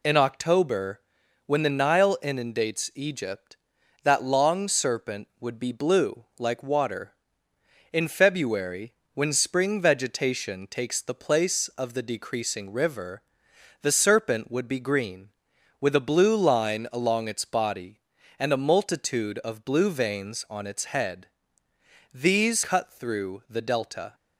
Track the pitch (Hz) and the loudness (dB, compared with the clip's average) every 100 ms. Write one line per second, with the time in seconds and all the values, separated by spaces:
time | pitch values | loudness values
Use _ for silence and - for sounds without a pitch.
0 | 151 151 139 - 160 185 156 104 95 101 | 4 4 4 0 2 2 2 -2 -4 -10
1 | _ _ _ _ - 147 156 139 143 170 | _ _ _ _ -2 0 2 2 4 6
2 | 196 190 143 135 120 113 110 110 - 135 | 4 2 -4 -4 -4 -2 -2 -2 -10 -8
3 | 147 131 95 98 _ - _ _ _ _ | -8 -6 -8 -8 _ -20 _ _ _ _
4 | 143 139 127 135 147 185 202 - 139 117 | 4 4 4 4 4 2 -2 0 0 -2
5 | - 104 104 _ 120 113 123 117 147 190 | -4 -10 -12 _ -10 -6 -8 -2 2 2
6 | 117 123 _ _ 117 120 139 147 127 98 | 2 -4 _ _ -4 -4 -2 0 0 -4
7 | 98 _ _ _ _ _ _ _ _ 165 | -12 _ _ _ _ _ _ _ _ -2
8 | 160 - 196 185 131 104 92 90 113 _ | -2 4 4 4 -2 -2 -4 -8 -12 _
9 | _ - 151 139 - 180 190 208 175 135 | _ -4 0 0 0 0 0 2 4 2
10 | 127 - 135 127 - 95 98 - 123 - | -2 -2 -2 -2 -6 -10 -10 -8 -6 -6
11 | - 127 - 151 180 - - - 127 123 | -6 -10 0 0 2 -2 -4 -6 -6 -6
12 | 120 113 - 120 113 110 98 110 160 123 | -6 -8 -6 -6 -6 -6 -6 -2 -2 -2
13 | 90 98 _ _ _ _ - _ 143 - | -10 -12 _ _ _ _ -20 _ 0 2
14 | 202 214 - 113 - 123 120 131 127 143 | 4 4 2 -4 -2 -8 -4 -6 0 -2
15 | 110 92 101 _ _ _ _ _ 143 143 | -2 -10 -20 _ _ _ _ _ 2 2
16 | 123 156 202 220 170 120 110 107 117 120 | 2 4 6 6 4 4 2 -2 -6 -2
17 | 120 113 110 104 - 113 107 98 92 107 | 0 0 -2 -8 -4 -2 -2 -4 -12 -20
18 | _ _ _ _ 139 135 139 185 208 160 | _ _ _ _ 0 0 4 2 2 -6
19 | - 120 104 104 117 110 117 147 202 143 | -2 -2 -4 -6 -10 -10 0 2 2 0
20 | 110 101 98 117 - 104 101 101 - 139 | -2 -2 -8 -12 -10 -10 -8 -8 -4 -4
21 | 101 90 - _ _ _ _ _ _ _ | -4 -6 -18 _ _ _ _ _ _ _
22 | _ 127 160 196 226 226 - 185 - - | _ 0 2 4 2 0 0 0 -2 -10
23 | 120 107 98 98 _ 113 113 117 110 - | -4 -4 -4 -10 _ -6 -2 -2 -4 -12
24 | 98 _ _ | -14 _ _